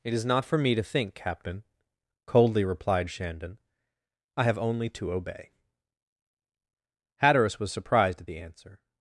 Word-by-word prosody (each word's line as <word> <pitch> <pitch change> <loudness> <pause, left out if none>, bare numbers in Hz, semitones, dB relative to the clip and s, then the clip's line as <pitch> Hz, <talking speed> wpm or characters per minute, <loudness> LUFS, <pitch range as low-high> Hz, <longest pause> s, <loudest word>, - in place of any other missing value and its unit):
"It 115 - -5
is 115 -1 -2
not 125 +1 +1
for 160 - 0
me 130 -5 +2
to 110 - -1
think, 105 +1 -3
captain," 95 +4 -8 0.6
coldly 115 -4 +4
replied 95 -1 -1
Shandon; 85 +2 -9 0.8
"I 130 - +1
have 115 -4 +2
only 115 0 -2
to 90 - -8
obey." 90 -1 -8 1.7
Hatteras 140 -9 +4
was 105 -2 -5
surprised 90 -1 +1
at - - -21
the 85 -2 -12
answer. 90 +4 -19
105 Hz, 145 wpm, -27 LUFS, 90-115 Hz, 1.7 s, coldly